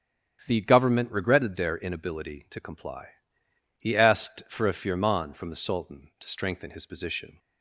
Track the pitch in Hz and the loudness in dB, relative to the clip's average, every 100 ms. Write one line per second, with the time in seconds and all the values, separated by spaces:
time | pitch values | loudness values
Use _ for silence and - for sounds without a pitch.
0 | _ _ _ _ - 113 92 127 127 120 | _ _ _ _ -2 -2 6 6 8 2
1 | 117 101 95 139 117 92 85 85 95 85 | 0 -2 4 4 2 -2 -2 -2 -6 -6
2 | 87 78 76 73 _ - - 78 73 65 | -6 -6 -8 -12 _ -14 -12 -12 -12 -12
3 | 71 _ _ _ _ _ _ _ 113 107 | -16 _ _ _ _ _ _ _ -2 6
4 | 113 104 - - - - 107 92 98 90 | 6 6 -2 -10 -16 -2 -2 0 -4 0
5 | 107 95 76 73 85 78 - 92 76 69 | 2 0 -4 -10 -10 -6 -4 -4 -6 -18
6 | 71 _ - - 95 90 78 - - 76 | -20 _ -12 -6 -4 -6 -10 -14 -12 -8
7 | 85 - - 78 _ _ | -6 -8 -10 -20 _ _